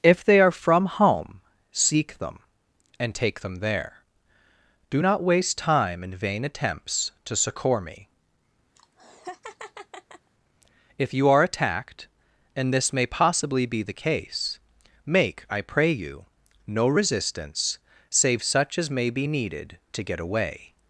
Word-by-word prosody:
If 175 +1 +7
they 205 -2 +8
are 185 -1 +8
from 170 +2 +3
home 165 - +2 0.3
seek 155 0 +2
them - - -10 0.6
and 120 -3 -4
take - - -2
them 95 -3 -10
there. 105 -1 -3 1.0
Do 140 - 0
not 190 +4 +2
waste 180 0 +2
time 90 - +1
in 95 0 -11
vain 100 +4 -4
attempts 145 0 -3
to - - -7
succor - - +1
me. - - -15 2.9
If 135 -1 -3
you 135 +2 +2
are 140 +2 +7
attacked, 180 - -3 0.5
and 130 -1 -2
this 130 +1 +2
may 125 -2 +1
possibly 135 -4 +1
be 115 -2 -4
the - - -11
case, - - -3 0.4
make, - - +1
I 105 -1 -3
pray 150 +8 +2
you, 70 - -8 0.4
no 110 +3 0
resistance 90 - 0 0.3
save 120 -5 +4
such 135 +3 +1
as 170 -4 -2
may 120 -3 -1
be 135 +4 -3
needed 135 - -5 0.2
to - - -6
get - - -6
away. 95 +4 -5
135 Hz, 135 wpm, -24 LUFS, 105-165 Hz, 2.9 s, they